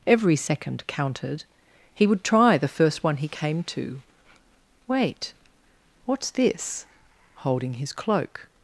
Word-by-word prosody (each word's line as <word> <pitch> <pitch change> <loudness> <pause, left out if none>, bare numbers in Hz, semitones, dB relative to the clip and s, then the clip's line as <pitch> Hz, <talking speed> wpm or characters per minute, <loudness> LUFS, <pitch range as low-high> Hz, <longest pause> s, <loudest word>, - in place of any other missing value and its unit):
Every 215 -9 +6
second 140 - -3
counted; 145 +2 -4 0.5
he 210 - +5
would 210 -2 +2
try 225 0 +7
the 145 - 0
first 155 +2 +2
one 155 -3 +2
he 155 +2 -4
came 155 +2 -3
to. 130 -4 -7 0.9
Wait 260 0 -1 0.7
what's 265 +1 -2
this 255 - -1 0.5
holding 130 -2 -2
his 140 +4 -6
cloak? 215 -2 -3
155 Hz, 125 wpm, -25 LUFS, 140-220 Hz, 0.9 s, try